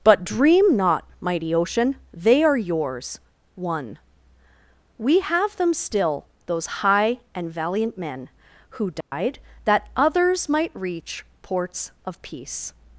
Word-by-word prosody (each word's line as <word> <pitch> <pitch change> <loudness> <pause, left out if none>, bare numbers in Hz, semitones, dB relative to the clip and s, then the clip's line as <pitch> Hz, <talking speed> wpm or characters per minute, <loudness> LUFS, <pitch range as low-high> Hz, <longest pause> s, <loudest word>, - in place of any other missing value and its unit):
But 210 -4 +8
dream 320 - +5
not, 190 -4 +2 0.2
mighty 170 -2 -3
Ocean, 235 +11 +1 0.2
they 230 - +5
are 300 -3 +5
yours 155 - -4 0.4
one 160 - -6 1.0
We 285 +11 +4
have 390 +3 0
them 350 -2 +2
still, 195 - 0 0.2
those 170 -1 -2
high 210 +5 +2 0.2
and 175 -3 -6
valiant 185 +8 -3
men 140 -8 -8 0.4
Who 210 -5 -4
died 175 - -5 0.3
that 210 -1 +4
others 355 +4 +3
might 310 +3 +1
reach 180 -3 -7 0.2
ports 180 -1 -3
of 185 -2 -10
peace. - - -6
200 Hz, 125 wpm, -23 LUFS, -, 1.0 s, But